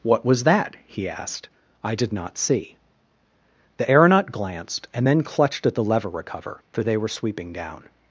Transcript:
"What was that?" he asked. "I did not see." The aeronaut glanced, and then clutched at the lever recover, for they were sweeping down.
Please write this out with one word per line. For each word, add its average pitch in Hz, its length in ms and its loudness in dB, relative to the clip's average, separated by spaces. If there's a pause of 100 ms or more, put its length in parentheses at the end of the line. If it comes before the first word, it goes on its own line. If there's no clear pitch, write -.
"What 113 240 2
was 123 180 4
that?" 170 320 2 (100)
he 98 220 -6
asked. - 420 -10 (340)
"I 110 120 -2
did 110 160 0
not 90 260 -6
see." - 400 -2 (1000)
The 117 140 0
aeronaut 170 420 6
glanced, 92 640 -8
and 123 160 2
then 147 160 4
clutched 147 440 0
at - 80 0
the 120 80 -2
lever 104 260 0
recover, 85 640 -12
for - 120 -4
they 110 140 0
were 107 120 -4
sweeping 92 440 -6
down. 80 360 -12 (220)